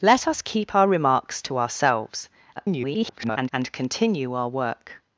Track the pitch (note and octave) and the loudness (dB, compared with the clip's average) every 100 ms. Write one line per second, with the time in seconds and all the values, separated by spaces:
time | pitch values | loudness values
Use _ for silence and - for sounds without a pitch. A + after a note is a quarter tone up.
0 | F#3+ B3+ - D#4 - A3 G#3 G3 G3 F3+ | 6 4 2 -4 -4 -4 0 2 4 4
1 | C#3+ C3 - - - B2+ A#2+ - C#3+ A2+ | 4 2 0 -12 -6 -4 -2 2 2 2
2 | A2 - - _ _ - - D#3 C3 G#3+ | -4 -12 -16 _ _ -8 -4 -2 -2 -2
3 | A3+ - A2+ A2 B2+ C3 B2+ - C3 - | -4 -4 -4 -2 -2 -2 -4 -4 -4 0
4 | A3+ F3 B2+ B2 B2 C3 A#2+ A#2+ - - | 0 0 -2 -2 -2 -2 -4 -6 -14 -20
5 | _ | _